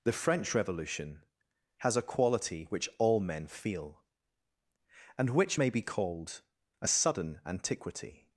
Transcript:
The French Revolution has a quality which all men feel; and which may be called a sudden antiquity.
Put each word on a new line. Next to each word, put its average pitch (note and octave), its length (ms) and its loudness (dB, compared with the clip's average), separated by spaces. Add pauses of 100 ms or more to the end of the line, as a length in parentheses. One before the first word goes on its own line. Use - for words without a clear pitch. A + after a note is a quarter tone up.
The A#2 80 4
French - 440 0
Revolution D#2+ 680 -2 (560)
has A#2+ 160 2
a A#2+ 60 4
quality A#2 680 0
which F#2+ 280 -2
all A2+ 220 6
men D#2+ 260 -2
feel; D2+ 580 -8 (1120)
and B2+ 140 0
which D#3 300 2
may C#3 120 4
be A#2 120 0
called E2+ 600 -4 (400)
a - 60 -2
sudden E2+ 580 2
antiquity. - 840 -6 (100)